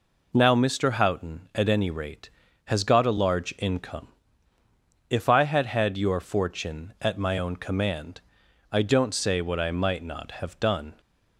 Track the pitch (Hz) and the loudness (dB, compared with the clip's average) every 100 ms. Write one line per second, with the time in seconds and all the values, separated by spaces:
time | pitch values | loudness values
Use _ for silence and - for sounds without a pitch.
0 | _ _ _ 123 123 123 131 - 139 113 | _ _ _ 4 6 6 2 0 -2 2
1 | 101 87 85 80 - - 104 107 95 78 | 2 0 -10 -12 -8 0 2 2 0 -4
2 | 73 - - _ _ _ - 107 98 120 | -10 -12 -20 _ _ _ -4 -2 4 4
3 | 123 104 95 90 87 - 101 90 - 78 | 4 2 2 2 -2 -6 -4 -4 -6 -14
4 | - _ _ _ _ _ _ _ _ _ | -14 _ _ _ _ _ _ _ _ _
5 | _ 117 - 123 147 151 123 120 107 98 | _ -2 4 4 4 0 0 0 0 0
6 | 98 90 - 104 90 - 85 78 85 - | 0 0 -2 -2 -2 -4 -8 -8 -12 -4
7 | 110 104 95 95 90 87 - 95 104 80 | -4 -2 -2 0 -2 -6 -4 -2 0 -2
8 | 76 - _ _ _ _ _ 107 104 131 | -10 -18 _ _ _ _ _ -2 4 2
9 | 123 - 104 90 85 85 85 87 95 92 | 2 -2 0 0 0 -2 -2 0 0 -2
10 | 85 73 73 - 87 - 110 90 73 - | -8 -12 -12 -10 -10 -2 0 0 -6 -18
11 | _ _ _ | _ _ _